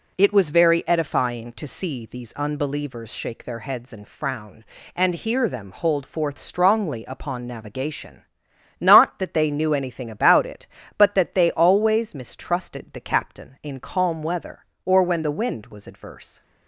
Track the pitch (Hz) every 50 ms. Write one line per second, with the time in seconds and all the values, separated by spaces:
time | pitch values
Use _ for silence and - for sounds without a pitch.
0 | _ _ _ - 196 196 202 202 180 147 147 170 175 170 170 170 - - 170 165
1 | 160 - - 143 127 123 120 120 113 120 - - - - - - - 170 143 123
2 | 113 - - 127 120 110 - - 147 147 151 139 147 139 139 147 147 135 - 117
3 | 117 117 - - - 131 113 _ - - 117 113 110 135 135 120 120 - - 104
4 | 104 - - - 151 139 131 113 107 104 82 110 - - - - - - _ -
5 | 185 185 170 147 - 220 226 262 254 175 131 110 101 98 - - - 165 151 143
6 | 131 - - 160 156 143 139 - - - - - 180 190 220 220 208 170 127 113
7 | 110 - 135 _ - 147 131 123 123 120 120 113 110 110 - 131 135 156 151 -
8 | - 90 67 60 _ _ _ _ _ _ _ _ _ _ _ _ 175 185 202 226
9 | 269 - _ _ 190 - - 160 156 151 147 143 160 156 151 139 139 127 - -
10 | 123 113 110 - 135 160 180 156 117 85 - - - _ _ - - - _ -
11 | 208 196 _ 196 175 - _ 190 170 170 - - 170 175 196 208 214 220 220 226
12 | 233 - - 139 123 - - - - - 175 180 - - - - - - - 131
13 | _ - - 123 - _ _ - 90 - 135 _ - 151 135 131 - - - 185
14 | 185 175 165 160 151 160 175 170 - 92 - _ _ _ _ _ _ 185 185 190
15 | 185 170 175 165 156 151 147 165 226 247 160 110 104 117 110 104 - 101 98 -
16 | - 95 - - - - - - _ _ _ _ _